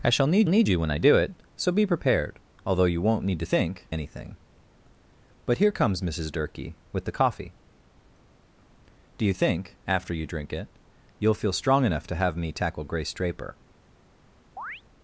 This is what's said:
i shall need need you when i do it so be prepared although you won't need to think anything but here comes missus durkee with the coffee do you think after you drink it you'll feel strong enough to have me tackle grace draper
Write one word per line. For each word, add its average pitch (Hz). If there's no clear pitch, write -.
i 135
shall 135
need 175
need 190
you 90
when 78
i 73
do 127
it 87
so -
be 208
prepared 127
although 92
you 85
won't 104
need 92
to 82
think 95
anything -
but 120
here 196
comes 98
missus 80
durkee 76
with 95
the -
coffee -
do 110
you 98
think 95
after 92
you 80
drink 76
it 80
you'll 107
feel 98
strong 135
enough 80
to -
have 87
me 82
tackle 85
grace 78
draper 87